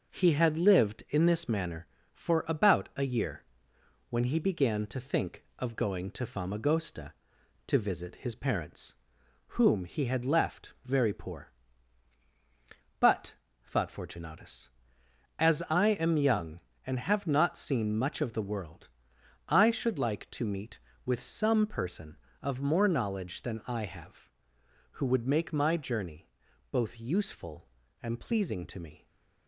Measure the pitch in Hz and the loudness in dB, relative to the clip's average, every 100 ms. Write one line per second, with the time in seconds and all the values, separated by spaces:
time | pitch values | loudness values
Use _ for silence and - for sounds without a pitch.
0 | _ - 180 147 165 156 185 175 107 - | _ 2 4 6 4 4 6 6 6 0
1 | - 147 170 170 - 104 87 82 - _ | -2 4 4 4 0 0 0 -4 -10 _
2 | _ _ - 165 - 156 208 120 - - | _ _ 0 0 0 2 4 4 0 -4
3 | 139 120 85 76 _ _ _ _ _ _ | -2 0 0 -4 _ _ _ _ _ _
4 | _ 120 123 160 190 175 127 107 107 131 | _ -2 0 0 0 2 2 2 -2 -6
5 | 127 156 92 - _ - 123 113 110 92 | -2 -2 -2 -8 _ -8 -6 -2 -2 0
6 | 95 - 120 104 92 104 135 160 - - | -4 -6 -6 -4 -4 -2 0 0 -2 -8
7 | 73 _ _ _ _ _ - 127 101 85 | -12 _ _ _ _ _ 0 0 0 -4
8 | 87 - 123 113 139 98 80 - - _ | -6 -6 -8 -4 -2 -2 -4 -10 -12 _
9 | _ _ _ _ _ - 226 104 87 - | _ _ _ _ _ 2 4 4 -2 -4
10 | 120 127 123 160 87 - - - 123 135 | -2 -2 0 0 0 -6 -20 -18 -2 0
11 | 113 - - 78 - _ _ _ _ _ | 0 -2 -8 -10 -12 _ _ _ _ _
12 | _ _ _ _ _ _ _ - _ _ | _ _ _ _ _ _ _ -20 _ _
13 | 240 - - - _ _ - - 92 - | 2 2 -6 -16 _ _ -2 -2 -2 -6
14 | 90 87 82 78 - - - _ _ _ | -8 -8 -10 -12 -12 -14 -14 _ _ _
15 | _ _ _ - 160 147 - 165 214 196 | _ _ _ 0 2 2 0 2 2 2
16 | 165 160 139 101 82 80 _ _ - 127 | 2 4 4 2 0 -12 _ _ -4 -4
17 | 156 208 175 143 165 - - 131 107 107 | 0 -2 2 2 2 0 -2 0 0 0
18 | 135 - 127 110 101 104 82 - - _ | -2 -2 -2 -2 -4 -4 -6 -14 -20 _
19 | _ _ _ _ - 160 226 226 233 165 | _ _ _ _ 0 4 4 2 -2 0
20 | 120 104 - - 113 98 107 - _ _ | -2 -2 -8 -4 -2 -2 -6 -14 _ _
21 | - 123 - - 214 220 214 - 90 - | -4 -2 -2 0 2 2 2 0 -4 -6
22 | 78 76 _ _ 139 127 139 165 202 151 | -12 -16 _ _ -6 -2 0 2 2 2
23 | 101 98 90 - 123 113 - 120 104 95 | 0 -2 -6 -6 -6 -6 -4 -4 -4 -8
24 | 80 - - _ _ _ _ _ _ - | -14 -20 -20 _ _ _ _ _ _ -4
25 | 131 127 117 147 170 147 147 170 139 113 | 0 2 2 0 0 0 2 0 -2 -2
26 | 90 78 _ _ _ _ _ 127 113 113 | -4 -10 _ _ _ _ _ -2 -2 -4
27 | 113 190 196 - 85 76 - _ _ _ | -2 0 -2 -6 -10 -10 -16 _ _ _
28 | 120 120 - 226 170 98 80 92 82 73 | -6 -6 -2 -2 0 -4 -6 -10 -12 -14
29 | _ _ _ _ | _ _ _ _